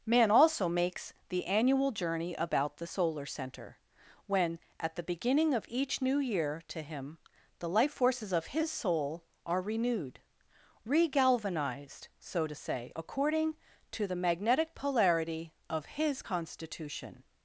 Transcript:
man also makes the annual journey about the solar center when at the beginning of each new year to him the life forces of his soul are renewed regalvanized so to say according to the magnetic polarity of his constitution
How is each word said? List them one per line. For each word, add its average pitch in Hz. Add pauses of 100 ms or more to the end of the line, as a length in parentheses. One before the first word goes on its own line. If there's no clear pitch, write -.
man 226
also 247
makes 175 (160)
the 180
annual 262
journey 170
about 147
the 170
solar 160
center 131 (480)
when 175 (200)
at -
the 175
beginning 269
of 233
each 254
new 262
year 165
to 160
him 147 (400)
the 165
life 226
forces 240
of 170
his 311
soul 160 (200)
are 180
renewed 220 (680)
regalvanized 208 (120)
so 160
to 151
say 131
according 311 (360)
to 208
the 180
magnetic 190
polarity 165 (160)
of 156
his 294
constitution 160 (220)